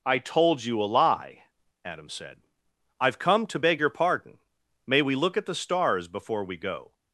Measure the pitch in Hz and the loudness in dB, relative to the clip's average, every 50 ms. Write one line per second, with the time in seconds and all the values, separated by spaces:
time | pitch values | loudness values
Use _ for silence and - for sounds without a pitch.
0 | _ 135 131 131 - - - 160 165 165 160 131 110 120 117 107 104 104 110 131 | _ 0 0 0 -2 0 2 4 4 4 2 0 -2 -4 -2 -2 -2 2 4 4
1 | 160 156 117 82 69 67 62 - _ _ _ _ _ _ _ _ _ 90 80 78 | 4 4 2 0 -4 -16 -18 -20 _ _ _ _ _ _ _ _ _ -14 -14 -14
2 | 76 78 - - 80 71 - _ _ _ _ _ _ _ _ _ _ _ _ _ | -14 -16 -14 -14 -14 -16 -18 _ _ _ _ _ _ _ _ _ _ _ _ _
3 | 127 131 123 _ - 165 196 226 226 - - 151 147 165 170 143 151 143 - - | 0 0 0 _ 2 2 2 2 0 -4 -4 0 0 0 2 2 0 -2 0 0
4 | 165 180 165 - _ - - _ _ _ _ _ _ _ _ _ _ - 131 139 | 0 0 0 -2 _ -14 -20 _ _ _ _ _ _ _ _ _ _ 0 2 2
5 | 151 135 135 131 160 185 180 214 202 - 175 - - - 180 180 175 135 104 92 | 2 2 0 0 0 0 0 -2 -6 -4 -8 -8 -4 -4 -2 0 2 0 0 -2
6 | 87 85 87 101 - - 113 104 101 90 92 80 92 95 87 69 62 - _ _ | -4 -8 -12 -12 -6 -6 -6 -6 -4 -8 -10 -8 -6 -8 -8 -8 -10 -18 _ _
7 | _ _ | _ _